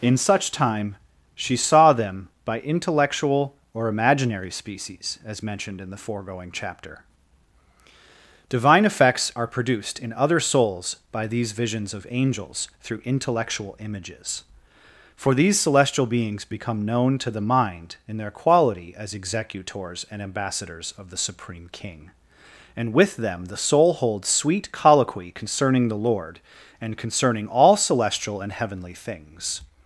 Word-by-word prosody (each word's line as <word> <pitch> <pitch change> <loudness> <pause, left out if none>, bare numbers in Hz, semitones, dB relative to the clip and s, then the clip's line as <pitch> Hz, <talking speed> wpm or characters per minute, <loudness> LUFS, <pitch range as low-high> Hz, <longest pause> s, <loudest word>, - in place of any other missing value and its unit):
In 125 +2 +4
such 195 +7 +3
time, 105 -3 -1 0.4
She 125 - -2
saw 155 +6 +8
them 95 -7 -6
by 115 -1 -4
intellectual 145 -3 0 0.2
or 115 0 -3
imaginary 110 -4 +1
species, 95 -2 -8
as 105 -1 -11
mentioned 105 -2 -8
in 95 -1 -13
the 100 0 -14
foregoing 95 -4 -10
chapter. - - -10 1.5
Divine 145 - +6
effects 130 -11 +4
are 115 -1 -3
produced 125 -2 -3
in 115 -3 -9
other 145 +7 +2
souls 105 -12 +1 0.2
by 110 0 -4
these 115 0 -3
visions 110 -2 -4
of 100 -3 -13
angels 125 -5 -2
through 110 -2 -9
intellectual 115 -6 -3
images; 105 -5 -9 0.7
for 135 -1 +2
these 195 +9 +5
celestial 140 -5 +4
beings 110 -3 -3
become 110 -1 -6
known 125 +4 +1
to 120 - -4
the 110 0 -5
mind 95 -10 0
in 110 0 -9
their 105 -1 -8
quality 105 - +2
as 105 -1 -10
executors 95 -3 -8
and 105 -1 -10
ambassadors 90 -4 -7
of 100 -3 -19
the 95 - -13
supreme 85 +2 -6
King, 90 -2 -15 0.6
and 115 0 -5
with 195 +4 +5
them 90 -6 -6
the - - -12
soul 160 +4 +5
holds 110 - -3
sweet 170 +8 +2
colloquy 105 - +4
concerning 125 +2 +1
the 105 -1 -4
Lord, 100 -8 -3 0.4
and 110 -1 -9
concerning 115 -1 0
all 135 - +7
celestial 105 - 0
and 100 0 -8
heavenly 95 -6 -8
things. 85 -5 -8
110 Hz, 140 wpm, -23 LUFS, 100-130 Hz, 1.5 s, saw